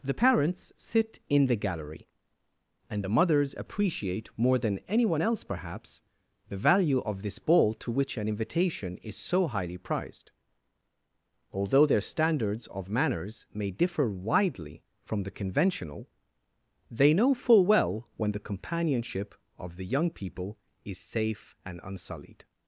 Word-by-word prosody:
The 135 0 -1
parents 200 - +2
sit 225 0 0
in 145 -1 +5
the 125 -2 +2
gallery, 85 -8 -6 0.8
and 105 -1 -3
the 95 - -5
mothers 145 - +3
appreciate 110 - -3
more 130 +3 +3
than 105 -6 -1
anyone 210 -7 +2
else 225 +5 +1
perhaps, 90 -3 -8 0.4
the 100 0 -7
value 165 -9 +4
of 105 -2 -5
this 105 -1 -1
ball 155 -10 +4
to 115 +2 -7
which 135 +1 -1
an 105 0 -2
invitation 110 - -2
is 105 -3 -4
so 175 - +3
highly 90 -6 -4
prized; 90 - -6 1.2
although 100 +10 +4
their 150 - +3
standards 120 -9 0
of 95 -1 -8
manners 110 - -1
may 105 -2 -3
differ 155 - +1
widely 100 - -1 0.2
from 100 -3 -3
the 100 - -9
conventional, 95 - -1 0.8
they 140 +6 +5
know 250 - +4
full 235 -7 +6
well 120 - +2
when 105 -2 -1
the 105 0 -7
companionship 120 - -3 0.2
of 90 -1 -10
the 95 +1 -8
young 145 - 0
people 95 - -8 0.3
is 95 -3 -6
safe 110 -2 -3
and 90 -1 -9
unsullied. 90 -5 -6
110 Hz, 145 wpm, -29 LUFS, 95-160 Hz, 1.2 s, full